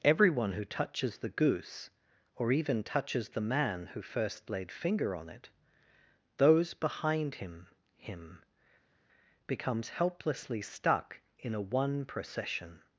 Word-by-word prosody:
Everyone 145 - +6
who 105 +2 -4
touches - - -3
the - - -4
goose, - - 0 0.4
or' 120 0 +1
even 135 -8 +1
touches 125 -1 -1
the 110 -1 -3
man 115 -9 0
who - - -6
first - - -4
laid 95 -1 -4
finger 175 - 0
on 80 -2 -8
it - - -16 0.9
those 160 +4 +7
behind 155 -2 -1
him 85 -1 -12 0.3
him, 85 0 -12 1.1
becomes 115 -3 -2
helplessly 155 -10 -1
stuck 105 - 0 0.2
in 110 -3 -4
a 105 - -2
one 135 +6 0
procession. 85 -9 -6
120 Hz, 125 wpm, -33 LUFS, 95-150 Hz, 1.1 s, those